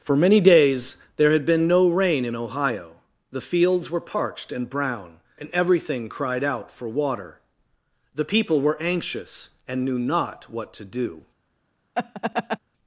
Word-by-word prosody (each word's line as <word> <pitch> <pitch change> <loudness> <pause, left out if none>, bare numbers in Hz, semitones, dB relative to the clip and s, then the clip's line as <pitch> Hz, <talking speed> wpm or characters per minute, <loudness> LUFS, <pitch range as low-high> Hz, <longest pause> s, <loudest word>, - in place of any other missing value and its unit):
For 140 - +1
many 185 +9 +6
days 140 -8 +6 0.2
there 150 0 +5
had 155 -2 +2
been 165 0 +3
no 180 +1 +5
rain 170 -7 +2
in 120 -1 -4
Ohio, 115 - -4 0.3
the 130 - -6
fields 175 +5 +1
were 170 -1 -2
parched - - -5
and 125 -1 -5
brown, 125 -12 -5 0.2
and 150 - -12
everything 175 -10 +1
cried 130 -1 -3
out 145 0 -3
for 120 - -10
water. 120 - -4 0.8
The 150 +1 -2
people 175 -5 +2
were 150 +2 0
anxious, 175 +1 -3 0.2
and 130 0 -3
knew 130 -2 -2
not 120 - -2
what - - -9
to 105 - -9
do. 100 - -6
140 Hz, 150 wpm, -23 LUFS, 125-170 Hz, 0.8 s, many